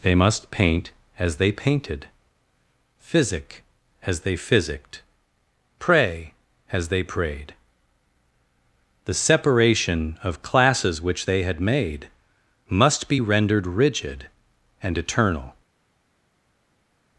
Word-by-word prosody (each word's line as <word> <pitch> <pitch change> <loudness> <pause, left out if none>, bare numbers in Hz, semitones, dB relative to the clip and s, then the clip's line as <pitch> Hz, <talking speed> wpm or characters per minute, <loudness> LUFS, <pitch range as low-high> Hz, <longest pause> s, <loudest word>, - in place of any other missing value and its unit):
They 90 -1 +3
must 105 +5 +3
paint 85 -4 +1 0.3
as 85 -3 -1
they 95 +4 +2
painted, 135 - -3 0.9
physic - - -2 0.4
as 85 -4 -3
they 95 -1 -2
physicked, - - -2 0.7
pray 90 - +2 0.4
as 90 -4 -3
they 95 +1 -1
prayed. 75 -6 -6 1.5
The - - -4
separation 115 - +3
of 90 -5 -6
classes 125 -11 +3
which 90 +1 -3
they 95 -1 0
had 90 -2 -4
made 95 - -2 0.6
must 145 +13 +3
be 140 -3 +2
rendered 105 -3 +2
rigid 90 - -1 0.5
and 85 - -4
eternal. 85 - -1
95 Hz, 100 wpm, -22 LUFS, 85-115 Hz, 1.5 s, They